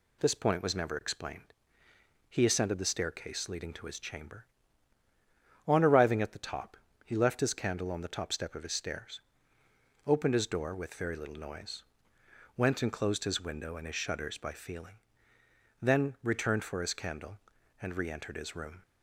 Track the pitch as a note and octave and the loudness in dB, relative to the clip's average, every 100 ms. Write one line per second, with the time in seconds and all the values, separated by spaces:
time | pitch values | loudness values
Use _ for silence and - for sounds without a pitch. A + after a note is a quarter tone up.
0 | _ _ D3+ - A2+ F2 F#2+ F#2+ D#2+ D2+ | _ _ 0 2 2 2 0 -2 -4 -4
1 | - - D#2+ - _ _ _ _ _ _ | -6 -8 -8 -10 _ _ _ _ _ _
2 | _ _ _ - A#2 - G#2 F#2+ F#2 - | _ _ _ 4 4 6 2 0 -2 -2
3 | E2+ - - - - F2 E2 D#2+ E2 - | -4 -6 -10 -8 -6 -6 -8 -10 -10 -10
4 | - D#2+ D2+ A2 - _ _ _ _ _ | -10 -12 -12 -16 -18 _ _ _ _ _
5 | _ _ _ _ _ _ - D#3 D#3+ C#3 | _ _ _ _ _ _ 4 6 10 10
6 | A#2+ A2 G#2+ - - C#2 - - _ _ | 8 6 0 -2 -6 -6 -8 -18 _ _
7 | - A2 B2 - B2+ - G2+ F2 F2+ E2+ | -4 2 2 4 -2 0 -4 -2 -4 -4
8 | F2 - F#2 - F2 - E2 - F2+ - | -6 -6 -6 -4 -6 -8 -6 -6 -6 -8
9 | - - _ _ _ _ _ _ _ _ | -10 -18 _ _ _ _ _ _ _ _
10 | - D3 C#3+ A#2+ G#2+ F2 D#2 F#2 E2 - | 2 4 4 2 2 -2 -2 -6 -8 -6
11 | F2 D#2+ C#2+ D2+ D2+ D2+ G2+ - _ _ | -6 -4 -8 -10 -10 -12 -12 -16 _ _
12 | _ _ _ - - - B2 C3+ A#2 - | _ _ _ -20 -14 2 2 4 -2 2
13 | G#2 G#2 G2+ F2+ F2 D2+ D#2+ E2 D#2+ - | 0 2 -2 -2 -4 -6 -6 -8 -6 -6
14 | - D#2 D2+ - D#2 D#2+ - E2+ F2 G2+ | -4 -4 -6 -6 -8 -8 -10 -10 -12 -20
15 | _ _ _ _ _ _ _ _ A#2 C#3 | _ _ _ _ _ _ _ _ 4 4
16 | C#3 C3 A#2+ A2+ A#2 A2 - F#2 F2 - | 4 0 0 2 2 2 0 -4 -4 -4
17 | F2+ D2+ - G#2 _ _ _ _ F#2+ F2 | -6 -8 -10 -14 _ _ _ _ -6 -2
18 | E2+ D#2 - - D#2 E2+ D#2 F2+ _ _ | -2 -4 -8 -8 -8 -8 -10 -12 _ _